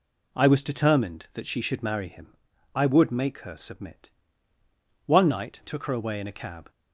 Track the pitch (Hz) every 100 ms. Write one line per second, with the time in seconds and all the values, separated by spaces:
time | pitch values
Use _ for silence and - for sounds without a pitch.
0 | _ _ _ - 139 139 - 143 147 147
1 | 98 85 - - - 135 - 135 110 107
2 | 90 - 80 _ _ _ _ 135 139 143
3 | 160 123 139 - 92 80 - - 95 -
4 | _ _ _ _ _ _ _ _ _ _
5 | - 160 180 98 110 - - 147 - 123
6 | 110 104 101 - 101 85 73 _ _